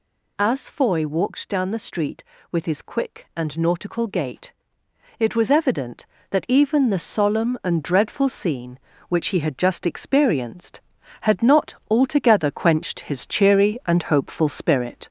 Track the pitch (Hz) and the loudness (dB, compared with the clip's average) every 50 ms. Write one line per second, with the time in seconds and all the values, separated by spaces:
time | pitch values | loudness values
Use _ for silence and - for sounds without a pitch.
0 | _ _ _ _ _ _ _ - 202 214 262 262 - - - - 277 220 180 160 | _ _ _ _ _ _ _ -2 0 0 0 -2 -6 -10 -2 -2 0 0 2 0
1 | 156 147 147 165 190 - - - - _ 208 185 185 185 208 226 - - - 180 | -2 -2 0 -2 -2 -2 -4 -10 -8 _ -4 -2 -2 -2 -4 -4 -6 -6 -4 -2
2 | 156 139 - - - _ _ _ _ _ - 170 - 170 151 - - - - 233 | -4 -4 -4 -10 -20 _ _ _ _ _ -4 -4 -2 -2 -6 -6 -8 -6 -4 -4
3 | - - _ - - _ _ 170 160 151 - 160 165 170 175 170 - 180 - 233 | -4 -4 _ -20 -20 _ _ -6 -6 -4 -2 0 0 0 0 -2 -6 -8 -6 -6
4 | 233 208 - 185 143 127 113 _ - - _ _ _ _ _ _ _ _ _ _ | -6 -2 -2 -4 -4 -4 -8 _ -18 -20 _ _ _ _ _ _ _ _ _ _
5 | _ _ _ _ 226 214 - 226 226 202 254 254 - 277 190 156 127 120 123 - | _ _ _ _ -2 0 2 0 2 4 2 2 2 0 -2 -2 -6 -8 -10 -14
6 | - _ _ _ _ _ - 190 - - 247 277 294 269 - 294 269 233 202 175 | -18 _ _ _ _ _ -4 -4 0 2 2 2 4 4 2 2 2 2 2 0
7 | - - - - 208 208 208 220 226 240 254 - - 180 175 165 143 - 175 190 | 0 0 2 2 2 2 2 0 -2 -2 -4 -4 -2 0 0 0 0 2 2 2
8 | 220 - - - 277 262 - - - 175 143 123 120 123 123 - _ _ _ _ | 2 0 0 -2 0 0 0 -2 -2 -4 -4 -4 -8 -12 -14 -18 _ _ _ _
9 | - _ 175 170 - - - 165 143 156 131 - 180 185 185 - - - - - | -6 _ -2 -2 -2 0 -2 0 -2 -2 -2 0 0 0 0 0 -4 -4 -4 -4
10 | - _ - 285 302 247 170 131 123 117 - 180 - - - - _ _ _ _ | -4 _ 2 2 4 2 2 0 -2 -6 -8 -10 -12 -12 -12 -14 _ _ _ _
11 | _ - - - - 185 202 180 233 240 285 311 - - - _ _ _ 220 233 | _ -20 -20 -4 0 0 0 2 4 4 4 4 2 -2 -18 _ _ _ 2 2
12 | 262 - - 285 - 247 220 180 - 143 - - - 175 156 160 170 - - - | 2 2 0 2 4 4 4 4 2 -2 -4 0 2 2 2 2 0 -4 -8 -8
13 | - - 147 - - _ - - 202 196 202 196 202 208 208 247 _ - 170 175 | -6 -6 -6 -6 -4 _ 0 2 4 4 6 4 4 2 0 -4 _ 0 0 0
14 | - - 151 143 - - - - 160 143 - - - - 151 127 123 123 - _ | 2 2 2 0 0 -2 -2 -2 0 0 0 0 0 2 0 0 0 -6 -8 _
15 | - - | -16 -16